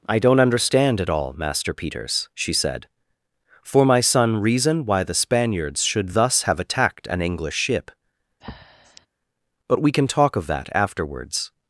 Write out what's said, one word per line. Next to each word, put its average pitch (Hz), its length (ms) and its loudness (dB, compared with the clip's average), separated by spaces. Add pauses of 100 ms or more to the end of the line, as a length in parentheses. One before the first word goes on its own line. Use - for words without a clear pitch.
"'I 110 100 2
don't 127 200 6
understand 127 600 2
it 87 100 -2
all, 73 240 -2
Master 76 400 -4
Peters,' - 600 -6
she - 200 -6
said, 65 340 -4 (760)
'for 139 220 4
my 127 160 4
son 117 360 2
reason 127 480 0
why 98 180 0
the 87 100 -6
Spaniards 95 720 -2
should 95 320 -2
thus 113 300 2
have 82 160 0
attacked - 480 -2
an 90 140 -4
English 82 340 -4
ship; - 360 -4 (1800)
but - 140 2
we 147 100 2
can 139 160 2
talk 147 280 2
of 82 120 -4
that 71 260 -6
afterwards. 71 760 -4 (180)